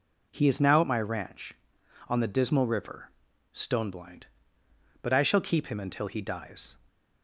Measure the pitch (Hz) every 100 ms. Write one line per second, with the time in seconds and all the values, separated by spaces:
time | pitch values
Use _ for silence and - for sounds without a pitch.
0 | _ _ _ - 143 127 143 151 160 120
1 | 107 110 92 - - - _ _ _ -
2 | - 120 113 113 127 147 123 110 - -
3 | - _ _ _ _ - - 117 110 92
4 | 87 90 - _ _ _ _ _ _ _
5 | 120 131 143 202 - 165 - 104 95 -
6 | 101 110 101 90 85 90 - - _ _
7 | _ _